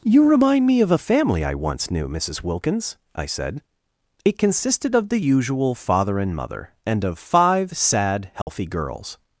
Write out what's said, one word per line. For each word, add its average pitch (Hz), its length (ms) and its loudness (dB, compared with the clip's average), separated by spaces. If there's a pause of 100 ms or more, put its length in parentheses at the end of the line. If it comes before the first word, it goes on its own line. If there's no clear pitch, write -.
"You 262 200 6
remind 277 420 4
me 254 160 4
of 196 80 4
a 170 80 6
family 220 480 2
I - 80 -2
once 71 380 -4
knew, 78 160 -2
Missus 80 360 -8
Wilkins," 147 540 -4 (160)
I 76 140 -8
said; 71 340 -8 (640)
"it 208 140 0
consisted 247 580 -2
of 208 140 0
the 233 100 0
usual 135 560 0
father 98 460 0
and 95 160 -2
mother, 57 340 -10 (160)
and 107 180 -2
of 87 140 -4
five 180 580 2
sad, 101 580 -2
healthy - 320 -8
girls. 80 500 -8 (240)